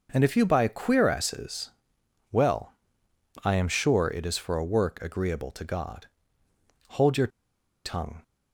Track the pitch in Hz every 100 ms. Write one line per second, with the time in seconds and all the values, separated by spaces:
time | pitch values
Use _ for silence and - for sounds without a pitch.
0 | _ 135 135 240 208 143 113 - - 262
1 | 151 - - - - - - _ _ _
2 | _ _ _ 104 139 60 - _ _ _
3 | _ _ _ - 98 95 90 - 147 110
4 | 82 - 85 - - 82 82 110 90 -
5 | 82 95 92 80 67 - 80 90 - -
6 | - _ _ _ _ _ _ _ _ -
7 | 143 139 123 _ _ _ _ _ - 87
8 | 80 80 _ _ _